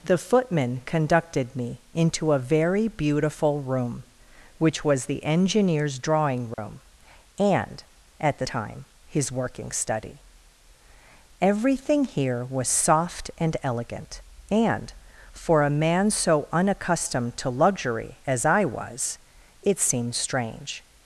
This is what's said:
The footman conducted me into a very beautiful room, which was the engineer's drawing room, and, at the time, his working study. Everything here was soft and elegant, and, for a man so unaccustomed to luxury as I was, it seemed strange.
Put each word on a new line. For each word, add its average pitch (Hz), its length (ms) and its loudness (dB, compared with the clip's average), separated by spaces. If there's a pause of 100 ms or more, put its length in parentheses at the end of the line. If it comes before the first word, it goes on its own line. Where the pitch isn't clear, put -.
The 180 140 4
footman 151 680 0
conducted 156 680 0
me 123 240 -6 (140)
into 160 380 2
a 143 80 4
very 160 480 2
beautiful 147 720 0
room, 127 420 -4 (540)
which 160 260 2
was 139 220 2
the 139 180 -6
engineer's 165 760 2
drawing 139 500 0
room, 110 300 -10 (580)
and, 185 460 0 (360)
at 147 200 0
the 131 80 -4
time, 120 440 -6 (200)
his 147 240 -2
working 123 400 -8
study. 123 500 -6 (1200)
Everything 262 680 2
here 127 380 -2
was 131 240 -2
soft - 680 2
and 160 240 0
elegant, 117 580 -6 (300)
and, 202 440 0 (380)
for 156 300 2
a 143 80 2
man 165 400 2
so 156 420 2
unaccustomed 165 840 0
to - 140 -4
luxury 123 760 0
as 131 180 0
I 185 200 4
was, 117 540 -6 (440)
it 196 160 2
seemed 120 380 -2
strange. - 680 -6 (220)